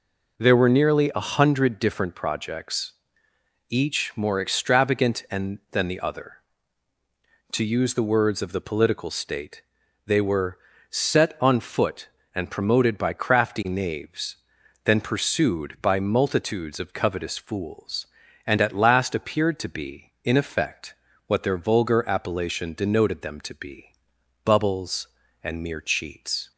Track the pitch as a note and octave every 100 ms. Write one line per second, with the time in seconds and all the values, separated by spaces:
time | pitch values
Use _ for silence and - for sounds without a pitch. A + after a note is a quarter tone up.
0 | _ _ _ _ A#2 B2 B2 C3 D3+ D3+
1 | D3 G#2 - - D3 C3+ C3+ G#2+ G#2+ -
2 | F#2 - D#2+ D2+ - D#2+ - - - _
3 | _ _ _ _ _ _ _ A#2+ D3 -
4 | - - G#2+ G2 F#2+ - - B2+ C3+ C3+
5 | B2 A2+ - G2 G2 G2+ _ G#2+ F2+ F#2
6 | E2+ - - - _ _ _ _ _ _
7 | _ _ _ _ _ - G#2+ A#2+ B2 -
8 | A2 A2 G#2+ G2+ F2+ F#2 - G#2+ A2+ G#2
9 | E2 - - D2 D2+ - _ _ _ _
10 | - G#2 G2+ G2 F#2 F2+ _ _ _ -
11 | - D3+ D#3+ - C3 B2 - - F#2 -
12 | - _ _ F#2 F2 - G2+ B2 A#2+ G2+
13 | F2+ - - B2+ A#2 - F#2+ F#2 F#2 D2+
14 | D2+ - - - _ _ _ _ - G#2+
15 | - G#2+ - - D3 E2+ C#2+ - G2+ F#2+
16 | G2 A#2 C#3 A2 - G#2 D#2 D2+ F2 -
17 | A2 F#2 D#2+ - - G#2 D#2 - - -
18 | - _ - _ - G#2 G#2 G2 A2 B2+
19 | B2 A2+ - D3+ D#3+ D#3+ E2+ - C#2 C#2
20 | _ _ A#2+ C3 C#3+ - D2+ - - -
21 | _ _ _ G2+ G2+ F#2 F#2+ A2+ A2+ A#2
22 | G2+ F#2+ F2+ F2 F2 - E2+ D#2+ G2+ A2
23 | G#2+ E2 D2+ D2+ - - C#2+ C2+ _ _
24 | _ _ _ _ - G#2+ G2+ F#2+ F2+ -
25 | - _ _ _ E2+ E2 E2 D#2+ - -
26 | D2+ - - - -